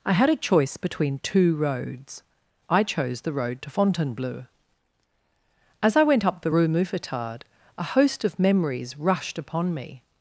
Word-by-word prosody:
I 195 - +2
had 260 +10 +5
a 315 - +4
choice 155 - +2
between 150 -7 -3
two 180 -2 +3
roads. 135 -3 -5 0.5
I 180 +4 +5
chose 130 - -3
the 165 - -5
road 125 -2 -4
to 145 - -10
Fontainebleau. 140 - -1 1.4
As 215 0 +4
I 310 - +8
went 280 -9 +3
up 180 -1 0
the 160 - -2
Rue 165 +1 +4
Mouffetard, 160 - -3 0.3
a 175 - -5
host 270 +4 +2
of 195 -3 -2
memories 155 -9 +1
rushed 180 +2 -1
upon 165 +3 -3
me. 130 -3 -11
165 Hz, 160 wpm, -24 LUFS, 135-190 Hz, 1.4 s, I